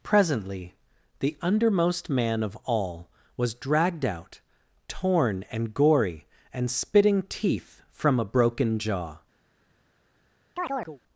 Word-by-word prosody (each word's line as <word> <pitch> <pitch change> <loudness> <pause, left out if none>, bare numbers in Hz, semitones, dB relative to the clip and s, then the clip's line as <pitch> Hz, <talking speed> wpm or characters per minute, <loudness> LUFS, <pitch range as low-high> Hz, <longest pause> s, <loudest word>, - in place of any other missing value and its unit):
Presently, 105 - +1 0.4
the 145 +2 -2
undermost 180 -3 +2
man 115 -5 0
of 105 -1 -4
all 90 -8 -3 0.3
was 120 -2 0
dragged 155 +6 0
out, 90 -10 -5 0.5
torn 140 - 0
and 115 -1 -4
gory, 120 - +3 0.3
and 125 -1 -2
spitting 205 +7 +4
teeth 195 +1 -4
from 140 -5 +2
a 115 - 0
broken 120 0 +1
jaw. 90 -7 -4
125 Hz, 100 wpm, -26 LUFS, 105-170 Hz, 0.5 s, spitting